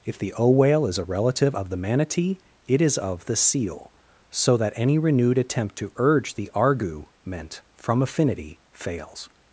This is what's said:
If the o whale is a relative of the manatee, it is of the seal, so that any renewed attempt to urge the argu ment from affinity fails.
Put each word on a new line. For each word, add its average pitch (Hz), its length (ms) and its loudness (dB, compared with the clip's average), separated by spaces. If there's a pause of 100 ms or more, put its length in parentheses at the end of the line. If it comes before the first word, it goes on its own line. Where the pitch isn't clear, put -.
If - 140 -6
the 98 200 -6
o 120 120 4
whale 139 360 4
is 92 120 -2
a 95 60 -4
relative 117 500 0
of 98 160 -6
the 90 80 -4
manatee, 151 640 -2 (280)
it 135 140 2
is 151 160 2
of 92 280 -6
the 117 100 -4
seal, - 560 -2 (400)
so - 260 2
that 107 180 0
any 135 220 2
renewed 127 400 4
attempt 123 400 -2
to 101 200 -8
urge 139 380 2
the 101 180 -8
argu 107 540 0 (180)
ment 87 360 -10 (140)
from 120 260 0
affinity 110 600 -2 (100)
fails. - 580 -10 (240)